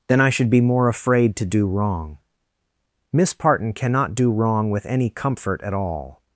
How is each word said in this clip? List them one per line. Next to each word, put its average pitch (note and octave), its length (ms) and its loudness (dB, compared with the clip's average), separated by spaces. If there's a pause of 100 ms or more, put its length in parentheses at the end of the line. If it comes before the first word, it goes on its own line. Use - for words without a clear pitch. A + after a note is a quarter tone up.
"Then B2+ 140 4
I C3+ 80 4
should B2+ 200 0
be B2 120 6
more B2 260 2
afraid A#2+ 500 2
to A2+ 80 -4
do G2+ 220 0
wrong. F#2 500 -4 (960)
Miss F3 200 2
Parton - 400 0
cannot B2+ 420 -2
do B2 160 2
wrong A2 400 0
with G2+ 140 -4
any B2 240 -2
comfort G#2 540 -6
at G2+ 100 -6
all." E2 480 -6 (140)